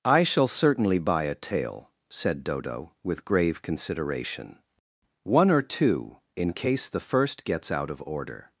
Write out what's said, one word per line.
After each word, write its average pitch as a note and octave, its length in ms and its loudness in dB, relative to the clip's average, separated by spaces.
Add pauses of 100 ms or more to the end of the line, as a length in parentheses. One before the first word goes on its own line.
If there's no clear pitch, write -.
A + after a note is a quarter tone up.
"I C#3+ 200 6
shall C#3+ 240 2
certainly A#2 500 2
buy E2 280 0
a D2 100 -2
tail," A#1 560 -6 (180)
said D2 340 -4
Dodo, C2+ 500 -6 (100)
with F2 200 -4
grave E2+ 380 2
consideration. C#2+ 960 -6 (640)
"One D#3 300 4
or D3 100 4
two, D#2 560 0 (180)
in F2 180 0
case C3 360 -4
the F#2+ 100 -4
first - 440 -2
gets - 260 -4
out C#2+ 220 -4
of C#2 100 -10
order. C2+ 480 -10 (100)